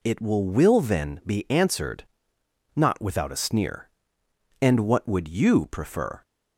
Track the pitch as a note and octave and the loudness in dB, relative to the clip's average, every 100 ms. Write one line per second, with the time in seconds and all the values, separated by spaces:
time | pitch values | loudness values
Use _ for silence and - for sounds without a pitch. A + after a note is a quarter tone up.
0 | A#2 A2 A2 G#2 F#2+ G2+ F#3 A#3+ B2+ F2+ | -4 -4 -2 0 0 4 6 4 2 -2
1 | D2 C#2+ - G#2 - D3+ F#3 - C2+ G#1 | -2 -8 -4 -4 0 0 0 -2 -6 -8
2 | - _ _ _ _ _ _ - D3+ - | -16 _ _ _ _ _ _ 0 0 0
3 | G#2 F#2 C#2+ C#2 - A2 F2+ G1+ - _ | -4 -4 -6 -6 -2 -2 -2 -6 -18 _
4 | _ _ _ _ _ _ C3 B2 G#2 A#2+ | _ _ _ _ _ _ 2 2 2 0
5 | - F#2+ D#2+ F2 G3+ A3 D2+ - D#2 - | 0 -4 -4 0 2 2 0 -10 -10 -8
6 | B1+ - _ _ _ | -8 -10 _ _ _